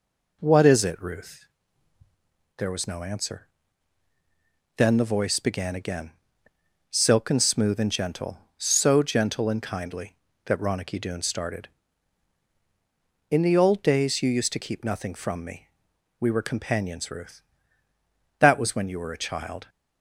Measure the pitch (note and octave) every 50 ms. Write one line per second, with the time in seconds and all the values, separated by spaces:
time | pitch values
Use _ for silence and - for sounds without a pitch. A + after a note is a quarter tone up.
0 | _ _ _ _ _ _ _ _ - D3+ D#3 D3+ D3+ D3 C3+ A2+ G#2 F2+ E2 -
1 | F2 F2 F2+ - - - - - - _ _ _ _ _ _ _ _ _ _ _
2 | - _ _ _ _ _ _ _ _ _ _ - G2+ F#2+ F#2 F2+ - - F2 E2+
3 | F2 F#2 G#2 G2+ - - G2 - - _ _ _ _ _ _ _ _ _ _ _
4 | _ _ _ _ _ _ _ _ _ _ _ _ _ _ _ - A#2+ A2+ A#2 A#2
5 | A#2+ A2 G#2+ G#2 G2+ F#2+ - - - B2+ - - F#2 F#2 F2+ F#2 F2+ - F#2+ E2
6 | D#2+ D#2+ _ _ _ _ _ _ _ _ _ _ _ _ _ _ _ _ - -
7 | - - A2+ A2+ - - D3 B2+ - - - B2 G#2+ G#2 G#2 A2 A2 G#2 - -
8 | F#2+ F2+ E2+ - - F2+ - - _ _ _ _ - - - - - D3 C#3 C#3
9 | C#3+ - - A#2 A2 G#2 - - A2+ A2 G#2+ A2+ - - G#2 F#2 F2 F2 F2+ F2
10 | F2 - _ _ _ _ _ _ _ - G#2 E2+ G#2 G2 F#2+ F#2 F2+ - - F#2+
11 | F2+ F#2+ F2 F2 F2 - - F#2+ F2 E2+ F2 F2+ G2+ - _ _ _ _ _ _
12 | _ _ _ _ _ _ _ _ _ _ _ _ _ _ _ _ _ _ _ _
13 | _ _ _ _ _ _ D3 D#3 E3+ F3 F3 F3 F3+ F#3+ G3+ G3+ - D#3 C#3 C3+
14 | C#3 C#3 - - - B2+ B2 A#2+ A#2 - - - - - A#2 - - A2+ G2+ -
15 | - G2+ E2 - - - F2 F2 E2+ E2+ F2+ - _ _ _ _ _ _ _ _
16 | _ _ _ _ B2 A#2+ A2 A2+ - - A#2+ G#2+ - - A#2+ G#2+ G2 F2+ E2+ E2
17 | - - - F2 F2 - - - _ _ _ _ _ _ _ _ _ _ _ _
18 | _ _ _ _ _ _ _ _ D3 C#3+ C3 - A#2+ G#2+ - G#2+ G2 F#2 F#2 F2
19 | E2+ E2 E2 - - - F#2 E2 D#2+ E2+ E2+ E2+ - _ _ _ _ _ _ _